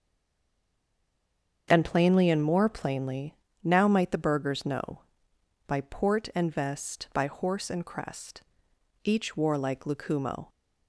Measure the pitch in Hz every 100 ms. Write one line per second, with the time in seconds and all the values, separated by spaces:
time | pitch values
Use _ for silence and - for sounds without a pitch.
0 | _ _ _ _ _ _ _ _ _ _
1 | _ _ _ _ _ _ - 170 156 175
2 | 175 185 180 156 151 175 220 - 143 135
3 | 131 131 147 _ _ _ 165 180 208 196
4 | 180 196 156 147 139 139 143 131 - -
5 | _ _ _ _ _ _ - 143 143 -
6 | 202 214 - 185 170 151 139 147 - -
7 | - 143 139 - 185 196 - 175 170 -
8 | - - - - _ _ _ _ _ _
9 | - 220 - - 156 147 135 131 151 143
10 | - 151 135 - - _ _ _